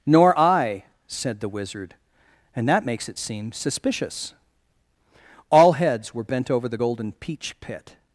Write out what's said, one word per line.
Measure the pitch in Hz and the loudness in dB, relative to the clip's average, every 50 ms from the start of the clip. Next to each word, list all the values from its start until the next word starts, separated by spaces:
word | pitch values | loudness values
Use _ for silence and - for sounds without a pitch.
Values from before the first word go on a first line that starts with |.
| _ | _
"Nor | 143 156 160 175 180 175 | 6 6 8 8 6 6
I," | 151 156 175 185 175 131 110 101 95 _ _ _ _ _ | 6 4 4 4 2 0 -2 -4 -8 _ _ _ _ _
said | _ - - - 131 110 104 | _ -12 -8 -8 -8 -6 -6
the | 113 101 | -8 -8
Wizard, | 101 104 101 95 - 104 95 90 - _ _ _ _ _ _ _ _ _ _ _ _ | -6 -8 -8 -8 -10 -12 -14 -14 -16 _ _ _ _ _ _ _ _ _ _ _ _
"and | 127 113 | -2 0
that | 131 165 170 - | 2 0 0 0
makes | 127 117 110 - - | -4 -8 -8 -10 -14
it | - - | -12 -12
seem | - - 110 104 104 113 - | -10 -10 -10 -10 -10 -12 -12
suspicious." | - - 143 - - - 262 254 - - 85 - - - - _ _ _ _ _ _ _ _ _ _ _ _ _ _ _ _ _ _ _ - - - _ _ | -8 -8 -6 -6 -4 -4 -4 -4 -4 -8 -8 -8 -14 -14 -14 _ _ _ _ _ _ _ _ _ _ _ _ _ _ _ _ _ _ _ -20 -20 -20 _ _
All | 151 156 170 180 160 | 6 8 8 8 6
heads | 131 175 156 123 110 110 - - | 2 0 -2 -2 -4 -6 -10 -10
were | 120 110 | -10 -6
bent | - 135 127 123 - | -4 -4 -4 -2 -2
over | 135 120 120 120 | -2 -2 -2 -6
the | 113 | -4
golden | 110 120 120 120 113 110 107 | -2 -2 -4 -2 -4 -8 -10
peach | 98 _ - - 160 - - - - _ | -10 _ -10 -10 -10 -10 -12 -14 -14 _
pit. | - - 110 80 _ - - _ _ _ | -16 -14 -14 -16 _ -20 -20 _ _ _